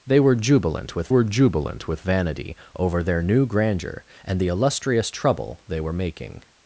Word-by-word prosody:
They 135 +2 +5
were 135 -2 +6
jubilant 115 - +1
with 85 -1 -5
were 125 -2 +4
jubilant 110 - +1
with 80 -1 -5
vanity 95 -5 -2 0.2
over 85 -1 0
their 85 -1 -1
new 115 +10 +3
grandeur 105 -4 -2 0.2
and 95 -1 -3
the 90 -1 0
illustrious 120 +3 +1
trouble - - -2
they 80 - -5
were 80 0 -5
making. 85 -1 -7
95 Hz, 170 wpm, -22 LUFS, 85-125 Hz, 0.2 s, were